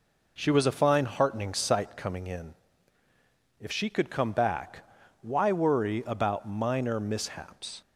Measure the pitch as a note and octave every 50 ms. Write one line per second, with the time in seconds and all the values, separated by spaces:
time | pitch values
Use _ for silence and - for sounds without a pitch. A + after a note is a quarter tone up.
0 | _ _ _ _ _ _ _ - - D3+ C#3+ C#3+ C3 C3+ - - D3 C#3+ D3 D3
1 | C#3 A#2 - - C#3 C3+ - A2 G2+ G2 F#2 - - - A#2+ G#2 G2 - - -
2 | - G2+ F2+ F2+ F#2 F#2 F#2 F2 E2 D#2+ D#2+ _ _ _ _ _ _ _ _ _
3 | _ _ _ _ _ _ _ _ _ _ _ _ G#2+ G#2 - - G3 A3 - -
4 | E3 - - - B2+ A2+ G2+ A#2+ A#2+ A2 F2 B1+ - - - - - - - -
5 | - - _ _ - A2+ C3 E3+ G3 G#3+ G3 E3+ E3 D#3 D3 B2 G#2+ G#2 G#2+ A2+
6 | B2+ A#2+ A2+ G2+ A2+ G#2 G2+ G2+ - G#2+ G2+ G#2 A2+ A#2+ B2+ C3 B2 A#2+ A#2 A2
7 | G#2 G#2 G#2+ G#2 - - - - - - - _ - - - - _ _ _